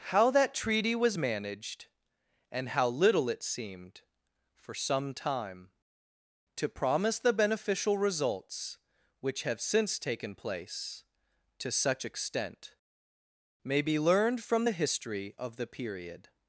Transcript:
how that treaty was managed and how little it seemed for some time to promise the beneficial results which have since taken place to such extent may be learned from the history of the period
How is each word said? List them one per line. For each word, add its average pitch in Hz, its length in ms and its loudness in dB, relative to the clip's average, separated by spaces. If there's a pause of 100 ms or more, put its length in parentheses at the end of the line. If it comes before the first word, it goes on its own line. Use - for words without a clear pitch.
how 214 260 6
that 277 220 4
treaty 220 400 0
was 233 240 2
managed 104 680 -4 (640)
and 127 200 -4
how 127 180 2
little 147 420 4
it 107 140 -4
seemed 92 580 -10 (520)
for - 200 -14
some 139 380 -2
time 101 600 -6 (840)
to 147 140 -2
promise 170 480 0
the 240 160 2
beneficial 208 640 2
results 147 800 -2 (420)
which 131 220 -4
have 120 180 -4
since - 400 0
taken 110 340 -4
place - 720 -8 (540)
to 123 140 -6
such - 340 0
extent - 680 -6 (920)
may 139 160 2
be 151 180 2
learned 214 420 4
from 226 240 2
the 233 100 2
history 110 640 -2
of 120 180 -8
the 120 100 -4
period 92 600 -8 (200)